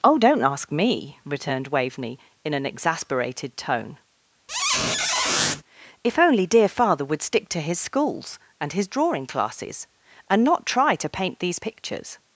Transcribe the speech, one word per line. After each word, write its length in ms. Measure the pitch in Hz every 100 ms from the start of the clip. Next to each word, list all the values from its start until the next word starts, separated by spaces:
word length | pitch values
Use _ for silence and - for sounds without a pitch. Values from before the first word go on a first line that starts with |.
"Oh, 140 | - 302
don't 240 | 220 294
ask 300 | 135 139 -
me," 480 | 151 226 165 143 -
returned 440 | 143 143 - 135 135
Waveney, 500 | 139 127 - 117 123 _ _
in 100 | 156
an 120 | 143
exasperated 880 | 139 - 170 160 - 131 123 127 135
tone. 440 | - - 123 - 143 _ _ _ _ - 960 1077 1047 - - - 1017 - - - - - - - _
"If 160 | 240 311
only 280 | 349 233 180
dear 220 | 226 208
father 360 | - 226 143
would 180 | 139 151
stick 260 | - - -
to 100 | 175
his 180 | 151 170
schools, 600 | - 269 294 101 - - _ _
and 120 | 147
his 160 | 180 196
drawing 380 | 269 330 165 131
classes, 600 | 135 107 - - - - _ _ - _
and 140 | 196
not 240 | 254 339 -
try 300 | 240 285 170
to 120 | -
paint 300 | - 185 -
these 200 | 180
pictures! 600 | 175 220 _ - - - - _